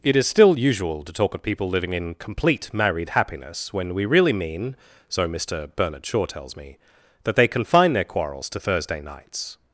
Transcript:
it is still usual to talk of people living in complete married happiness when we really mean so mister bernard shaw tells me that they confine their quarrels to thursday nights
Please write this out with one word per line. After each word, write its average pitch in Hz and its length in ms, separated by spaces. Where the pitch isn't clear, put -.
it 139 120
is 135 120
still 196 300
usual 95 460
to 85 100
talk - 220
of - 80
people 101 260
living 90 240
in 87 220
complete - 580
married 90 360
happiness 76 640
when 90 220
we 98 140
really 160 260
mean 92 420
so 90 200
mister 82 480
bernard 78 280
shaw 104 220
tells 67 320
me 69 220
that 110 120
they 120 120
confine 170 460
their 98 160
quarrels 71 400
to 104 100
thursday 82 440
nights - 560